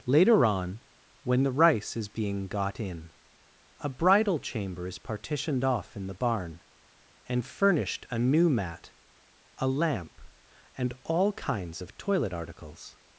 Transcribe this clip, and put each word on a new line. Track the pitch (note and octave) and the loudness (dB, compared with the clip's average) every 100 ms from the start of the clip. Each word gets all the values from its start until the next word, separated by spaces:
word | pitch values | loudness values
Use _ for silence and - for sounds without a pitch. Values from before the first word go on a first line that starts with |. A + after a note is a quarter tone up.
Later | B2 C#3+ F#3+ G#3+ | 4 6 8 6
on, | A#2 G2 F2+ G#2 _ _ _ _ | 6 2 -2 -6 _ _ _ _
when | B2 B2+ | 0 2
the | C3+ | 2
rice | B2+ E3 A2+ - | 4 4 4 -2
is | A#2 G#2 | -8 -6
being | - G#2 G2 F#2+ | -4 -2 -2 -2
got | G#2 G2 - | -2 -2 -4
in, | G2+ E2+ D#2+ _ _ _ _ _ _ _ | -6 -6 -12 _ _ _ _ _ _ _
a | C#3+ | -8
bridal | B2+ F3 G3+ G#3+ D#3 | 0 4 4 4 -2
chamber | - A#2 G2 F2 F2+ | -2 -4 -4 -4 -8
is | - | -8
partitioned | - A2 - D3 - C3+ | -8 -8 -4 -4 -2 0
off | C3+ A#2 - | 2 0 -4
in | G#2 F#2+ | -8 -8
the | |
barn, | F2+ A#2+ A2+ E2+ E2 _ _ _ _ _ _ - | -2 0 0 -4 -10 _ _ _ _ _ _ -4
and | B2 | -4
furnished | A#2+ - G3 E3+ F#2+ - - | -4 0 2 4 0 -6 -6
a | A#2 | 0
new | B2+ D3+ E3+ | 2 4 4
mat, | A#2+ F2 E2 - _ _ _ _ _ _ - | 2 -2 -8 -16 _ _ _ _ _ _ -4
a | C3+ | -2
lamp, | C3+ E3 A2+ E2 - - _ _ - - | 0 0 -2 -6 -14 -20 _ _ -20 -20
and | - B2+ B2+ | -6 -4 -4
all | - E3 G3+ | -2 2 0
kinds | G3 - A2+ F2 E2 | 0 -4 -4 -4 -8
of | F#2 - | -12 -8
toilet | - G3 A2+ | -2 0 0
articles. | F2 E2+ - D2+ E2+ - - _ | -4 -6 -10 -14 -14 -20 -20 _